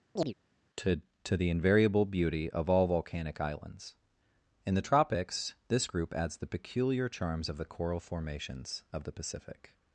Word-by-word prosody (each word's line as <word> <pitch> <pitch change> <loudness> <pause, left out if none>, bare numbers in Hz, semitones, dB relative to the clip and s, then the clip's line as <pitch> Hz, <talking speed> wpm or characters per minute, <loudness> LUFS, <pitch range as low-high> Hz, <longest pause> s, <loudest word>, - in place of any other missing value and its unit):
To - - +1 0.2
to 95 - +1
the 90 -1 +2
invariable 105 +4 +6
beauty 85 -4 0
of 85 +2 -2
all 95 0 +7
volcanic 85 -2 -2
islands 75 -1 -6 0.7
in 95 - +2
the 95 - +3
tropics 140 - +2
this 120 +1 +3
group 85 -2 -3
adds 80 -2 -2
the - - -7
peculiar 125 0 0
charms 80 -8 -3
of 85 -2 -6
the 80 - -4
coral 85 +1 -3
formations 75 -6 -7
of - - -6
the - - -9
Pacific. - - -10
85 Hz, 150 wpm, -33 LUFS, 80-100 Hz, 0.7 s, all